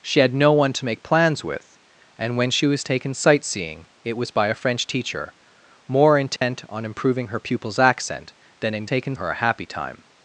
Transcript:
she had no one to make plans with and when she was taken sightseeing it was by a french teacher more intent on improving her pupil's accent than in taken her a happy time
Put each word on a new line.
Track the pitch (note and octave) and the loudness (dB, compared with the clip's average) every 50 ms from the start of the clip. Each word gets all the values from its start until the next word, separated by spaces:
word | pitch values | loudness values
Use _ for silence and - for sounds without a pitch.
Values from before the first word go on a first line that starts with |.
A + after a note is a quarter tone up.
she | - - - D3+ | -6 2 4 4
had | C3 B2+ B2 | 4 4 4
no | C#3 D3 D3 | 4 4 6
one | D3+ D3 C#3+ C3+ B2+ | 6 6 4 2 0
to | - C3+ | -4 -4
make | A#2+ A2+ - - | -4 -6 -6 -2
plans | - D#3+ D#3+ E3 E3 D3+ - - | 0 2 2 4 2 0 -2 -4
with | D#2+ C#2+ - - _ _ _ _ _ _ _ _ _ _ | -6 -8 -8 -10 _ _ _ _ _ _ _ _ _ _
and | - A2 A#2 A#2+ | -6 -6 -4 0
when | A#2+ B2 B2+ | 0 0 0
she | B2 - D#3 | 0 2 2
was | C#3+ C#3+ C#3 - | 2 0 0 -2
taken | - C3+ C3 - C#3 C3 | -2 -4 -2 -2 -6 -8
sightseeing | - - E3 D3 C#3+ - - - G#2+ F2 D#2+ D#2 D#2+ E2 _ _ _ _ | 2 4 4 4 4 2 -6 -6 -6 -6 -8 -10 -14 -18 _ _ _ _
it | A#2 A2+ | -6 -4
was | A#2 A#2+ - | -4 -6 -2
by | _ A#2 G#2 | _ 0 0
a | G#2 A2 | 0 -2
french | - - C3 B2 A#2 - | -2 -2 -2 -2 -2 -4
teacher | - - C3 A#2+ - - D2+ D2 - _ _ _ _ _ _ _ _ - _ _ | -4 -4 -4 -4 -4 -8 -8 -10 -10 _ _ _ _ _ _ _ _ -20 _ _
more | - C3 C3+ D3 D3+ D3+ | -2 4 6 6 6 6
intent | C#3+ C3+ B2+ - - B2+ B2 B2 - - - | 4 2 -2 -2 -2 -2 -2 -2 -6 -12 -12
on | G#2 A2 A2+ | -10 -8 -8
improving | A2 A2 - - C3+ B2 B2+ B2 | -8 -8 0 0 0 0 0 -4
her | G2+ A#2 A2 | -6 -8 -8
pupil's | - - B2 A#2 - A2+ G2+ | -4 -4 -6 -4 -4 -6 0
accent | - C3 C3 B2 - - - - C2 - - _ _ _ _ _ _ | 4 4 4 4 2 -4 -8 -10 -10 -12 -16 _ _ _ _ _ _
than | - A2 G#2+ | -4 -4 -4
in | G#2 G#2+ | -4 -4
taken | G#2 C#3 B2+ - C#3+ C3+ | -2 -2 -2 -2 -4 -6
her | - F#2+ E2 | -4 -4 -4
a | D#2+ - | -4 0
happy | A#2 A#2 A2+ - F2 | 0 0 0 -2 -6
time | - - - C#2+ B1+ B1+ - _ _ _ _ | -10 -8 -8 -8 -8 -10 -16 _ _ _ _